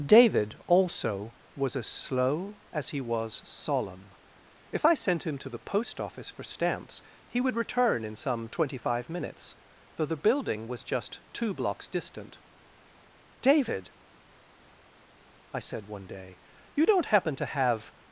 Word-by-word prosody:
David, 210 - +8
also, 120 - +3 0.2
was 135 -1 -1
as 125 -5 -2
slow 150 +11 0
as 150 -5 -2
he 140 - -3
was 115 -3 -2
solemn. 95 +1 -3 0.6
If - - 0
I 330 - +9
sent 180 - +1
him 150 -3 -2
to 135 - -7
the 120 -2 -8
post 210 +4 -2
office - - -6
for - - -11
stamps, - - -1 0.3
he 245 - 0
would 255 -2 +1
return 230 - +2
in 110 0 -7
some 115 -2 -1
twenty 140 +1 -1
five 120 +1 -2
minutes, 175 +1 -5 0.4
though 155 - +1
the 160 +1 -2
building 150 - +1
was 125 -1 -6
just - - -3
two 230 -4 -1
blocks - - -3
distant. - - -6 1.0
"David," 250 - +4 1.6
I - - -3
said 100 - -4
one 100 -2 -10
day, 95 -1 -12 0.4
"you 305 - +5
don't 375 -6 +5
happen 175 -8 +4
to - - -2
have 125 -6 0
140 Hz, 150 wpm, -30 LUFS, -, 1.6 s, I